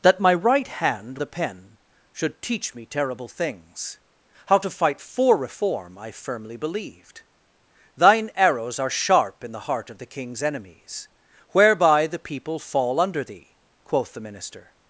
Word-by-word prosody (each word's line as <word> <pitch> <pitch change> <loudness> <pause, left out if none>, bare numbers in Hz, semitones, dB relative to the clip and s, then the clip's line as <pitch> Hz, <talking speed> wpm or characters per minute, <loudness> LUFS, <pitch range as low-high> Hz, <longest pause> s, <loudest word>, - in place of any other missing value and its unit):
That 185 0 +6
my 185 -2 +6
right 250 +9 +3
hand 115 +6 -3
a 145 - -2
pen 105 - -7 0.3
should 160 - -5
teach 235 -3 -4
me 115 -2 -15
terrible 130 -4 -4
things 90 - -7 0.5
how 195 +1 +6
to 195 -1 -5
fight 140 - 0
for 255 0 +3
reform 95 - -5
I 110 +2 -12
firmly 110 +1 -10
believed. 210 - -9 0.7
"Thine 220 +1 +7
arrows 125 -10 +2
are 130 -1 -2
sharp - - +2
in - - -11
the - - -10
heart - - -5
of - - -17
the - - -13
King's 125 0 -9
enemies, 125 - -7 0.4
whereby 180 -7 +6
the 170 +2 -7
people 155 +2 -8
fall 130 0 -1
under 175 -5 +1
thee," - - -18 0.3
quoth - - -2
the - - -12
minister. 105 -3 -13
145 Hz, 155 wpm, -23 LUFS, 115-185 Hz, 0.7 s, Thine